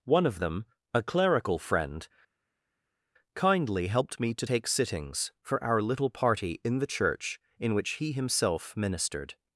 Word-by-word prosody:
One 180 - +5
of 115 - 0
them, 85 +4 -3 0.3
a 120 - +4
clerical 185 - +3
friend, 75 +4 -2 1.3
kindly 150 - +2
helped 125 +5 0
me 115 -1 0
to - - -4
take 120 -3 0
sittings 70 -2 0
for - - -2
our 115 -1 +2
little 130 +5 0
party 110 -8 0
in 120 +3 0
the 140 - 0
church - - -1 0.2
in 115 -2 0
which 105 - 0
he 155 0 -3
himself 130 -4 0
ministered. 100 -5 -2
115 Hz, 150 wpm, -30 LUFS, 100-135 Hz, 1.3 s, One